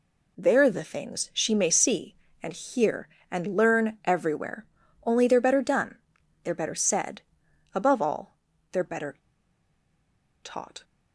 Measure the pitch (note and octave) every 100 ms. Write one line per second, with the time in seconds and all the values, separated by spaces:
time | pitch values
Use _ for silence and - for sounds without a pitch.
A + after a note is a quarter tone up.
0 | _ _ _ - F3 A#3+ C#4+ E3 E3 -
1 | - - - - - G#3+ E3+ - - G3+
2 | - _ _ _ - - - B3+ G#3+ -
3 | - _ _ F3+ F#3 F#3+ A3+ A3+ A3 A3
4 | - F3+ D#3+ D3+ - - - _ _ _
5 | A#3 A#3 B3 B3 B3+ C#4 B3 C4 G#2 -
6 | _ _ _ _ - F3 D#3+ - - G3+
7 | - - _ _ _ _ _ F#3+ B3+ C4
8 | D3+ - - _ _ _ _ F#3 E3+ E3
9 | D3 - _ _ _ _ _ _ _ _
10 | _ _ _ _ - - - - _ _
11 | _